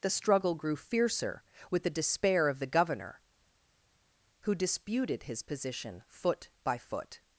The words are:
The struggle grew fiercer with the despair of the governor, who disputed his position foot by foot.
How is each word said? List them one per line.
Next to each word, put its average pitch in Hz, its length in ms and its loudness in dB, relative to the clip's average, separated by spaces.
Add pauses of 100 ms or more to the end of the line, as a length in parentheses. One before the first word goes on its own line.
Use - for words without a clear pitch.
The - 80 0
struggle 190 460 4
grew 156 200 -2
fiercer - 680 -2 (260)
with 175 140 0
the 175 80 0
despair 165 580 2
of 135 100 0
the 135 80 -2
governor, 135 560 0 (1200)
who 208 120 0
disputed 185 720 -2
his 117 180 -8
position 120 680 -8
foot - 420 -4 (140)
by 123 140 0
foot. - 440 -8 (160)